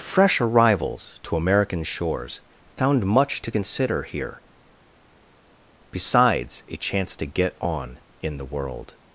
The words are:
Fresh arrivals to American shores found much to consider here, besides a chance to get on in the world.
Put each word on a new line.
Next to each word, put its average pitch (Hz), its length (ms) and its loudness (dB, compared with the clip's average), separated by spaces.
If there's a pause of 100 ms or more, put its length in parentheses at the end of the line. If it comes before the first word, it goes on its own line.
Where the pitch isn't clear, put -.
Fresh - 400 4
arrivals 110 800 2
to - 160 -2
American 92 460 2
shores 73 580 -4 (340)
found 135 300 2
much 117 380 2
to - 80 -6
consider 110 560 -2
here, 65 380 -8 (1500)
besides 92 800 2
a - 80 -10
chance - 400 -4
to 80 100 -4
get 90 340 -2
on 67 380 -4 (240)
in 76 160 -4
the 67 80 -8
world. 65 480 -6 (200)